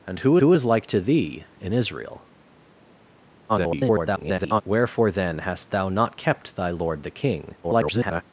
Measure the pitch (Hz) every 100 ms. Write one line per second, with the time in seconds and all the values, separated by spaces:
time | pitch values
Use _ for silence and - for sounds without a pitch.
0 | - 92 131 156 143 180 123 113 - 107
1 | 95 156 82 - - _ 92 117 110 67
2 | 55 - - _ _ _ _ _ _ _
3 | _ _ _ _ - 107 85 139 131 107
4 | 85 95 80 92 - 110 95 107 120 -
5 | 110 92 90 78 87 87 - 101 95 95
6 | 135 - - - - - 90 85 82 76
7 | 76 - 135 82 - - 85 113 110 110
8 | 104 87 -